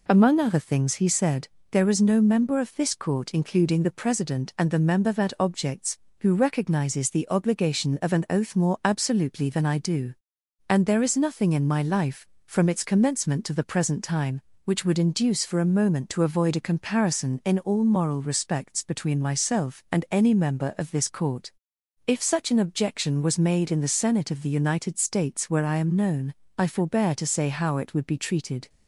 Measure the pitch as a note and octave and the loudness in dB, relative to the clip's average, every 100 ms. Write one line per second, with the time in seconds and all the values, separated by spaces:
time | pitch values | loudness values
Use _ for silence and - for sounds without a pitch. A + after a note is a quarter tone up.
0 | - G3 A3+ D#4 C4+ E3 - C#3 C3+ - | 6 6 8 6 2 0 0 -2 0 0
1 | F#3 - E3+ C3+ - - _ G3 F#3+ G3 | -2 2 0 0 -6 -20 _ 2 2 4
2 | G#3 A3 G#3+ A3+ A#3+ C4+ B3 - D4 - | 4 4 4 4 0 -2 -4 -4 -4 -4
3 | - C3+ B2+ E3 D3+ F#3 E3 E3 E3+ - | -4 -4 -2 -4 0 0 2 2 0 -2
4 | A#3 A#3+ E3 C3+ C3 - E3 D#3+ D#3+ F3+ | -2 -2 -2 -4 -4 -2 0 2 2 2
5 | G#3 G#3+ G3 - F#3 - C#3+ C3 - - | 2 0 -2 0 -4 -2 -6 -6 -8 -10
6 | - _ G3 F#3 C4+ - F#3 D#3+ C#3+ C#3 | -16 _ 0 2 2 0 0 0 0 -2
7 | C3 D#3+ - F#3+ A3+ A3 E3 D3 C#3+ C#3 | -2 -2 -2 -2 0 0 0 0 -2 -2
8 | F3 F3 - F#3 A3 F#3+ F3 F#3 G3 G#3 | 0 0 0 -2 0 0 0 2 0 0
9 | - A3 D3 - C#3 D#3+ D3+ D3 F#3 D#3+ | 0 0 0 -2 -2 0 0 0 -2 -4
10 | B2+ - _ _ _ _ - G3 F#3+ G#3+ | -4 -10 _ _ _ _ 0 2 4 2
11 | B3 C4+ D4+ - F#3+ D3+ C#3+ D3+ D3+ G3 | 2 0 -2 0 0 2 2 0 0 0
12 | D3 - - - _ - E3+ E3+ - G3+ | -2 -4 -18 -20 _ 2 2 0 0 2
13 | C4 C4+ - C#3+ - D#3 - F#3 E3 D3 | 2 0 -2 -2 -2 -4 -2 -2 -2 -4
14 | - E3 C#3 C3+ _ - - F#3+ F3+ E3+ | -4 -2 -2 -6 _ -12 -4 -2 0 2
15 | E3+ D#3+ B3 G3 - F3 F3 F#3+ G#3 D3+ | 2 2 0 0 -2 0 2 2 2 0
16 | B2+ - E3 E3 E3+ D#3+ - E3+ - A3 | -2 0 0 2 0 0 -2 -4 -2 0
17 | G3+ - C3+ C3 F#3+ F#3+ F#3+ G#3 A3+ G3+ | 0 0 -4 -4 0 0 0 0 2 2
18 | D#3+ C#3+ C#3+ C#3 - C#3+ - - - E3 | 2 -2 -2 -4 -2 -4 -4 -10 -6 -4
19 | D#3 C#3+ C#3 C#3 - A#3 C3+ - _ E3+ | -2 0 0 -2 -2 -2 -2 -8 _ -2
20 | - F#3+ A#3 G#3+ D#3 C3+ C3+ - D3+ D3+ | 0 2 4 4 2 -2 -4 -6 -4 -4
21 | - - D#3+ B2 - _ _ _ _ _ | -4 -4 -4 -4 -10 _ _ _ _ _
22 | - B3 - E4 - A#3 F3+ - G#3 - | -4 -2 0 -2 2 0 0 -2 -4 -2
23 | D#3 C#3+ D#3+ E3+ E3+ F3 E3+ D#3 C#3+ - | -2 0 0 2 2 2 0 0 0 0
24 | A3+ A#3 D3+ D3 D3 D3 D3 E3 - - | 0 0 -2 -4 -2 0 0 0 -4 -6
25 | - G#3 C#3+ - - D#3+ D3+ D#3 D#3+ F3+ | -4 -2 -2 -4 -2 -2 0 0 0 2
26 | G3+ C#3+ C3+ - - - F3+ - E3+ A3 | 0 -2 -4 -10 -12 -2 -2 0 -2 0
27 | G3+ D3 D3+ - D3 C#3+ E3 C#3 - D3+ | 0 -2 -4 -2 -2 -2 -2 -2 -2 -4
28 | C#3 D3+ - E3+ - B2+ - _ | -4 -6 -2 -4 -4 -10 -10 _